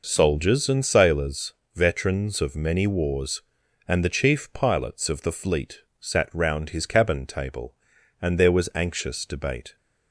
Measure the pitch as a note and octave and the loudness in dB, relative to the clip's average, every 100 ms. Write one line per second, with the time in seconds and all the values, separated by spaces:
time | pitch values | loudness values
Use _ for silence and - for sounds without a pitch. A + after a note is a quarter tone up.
0 | - - D#2 D2 F2 C3 - C3+ C3 A2+ | -2 4 4 4 0 0 0 -2 4 6
1 | F2+ D2 C#2 C#2 - _ _ E2+ F2 - | 6 4 -2 -6 -12 _ _ 0 2 2
2 | G2 F#2+ G#2 G2+ C#2+ D#2 D#2 F2 G2+ F#2+ | -2 -2 -4 -4 -4 -2 -2 0 0 0
3 | D2 C#2 C2+ - _ _ _ _ - F2+ | -2 -2 -6 -8 _ _ _ _ -2 0
4 | E2+ - C3+ D3 - - B2+ E2 A#1 - | 0 2 2 2 -4 -2 0 0 -4 -6
5 | - D2 E2+ - F#2+ D#2+ - - _ _ | -6 -2 -4 -4 -4 -4 -4 -16 _ _
6 | - F2 D2+ E2 D#2+ D#2 D#2 D#2+ - A2+ | -4 -2 -2 -2 0 -2 -6 -8 0 2
7 | A2 C#2+ C2 - C2+ B1+ A#1+ _ _ _ | 2 0 -4 -8 -8 -8 -12 _ _ _
8 | _ _ F2 F2 F2+ F2+ F2 - F2 - | _ _ -2 4 6 4 0 -4 -4 -4
9 | - - - D2 C#2+ B1 - _ _ _ | -8 -10 -10 -8 -6 -8 -12 _ _ _
10 | _ | _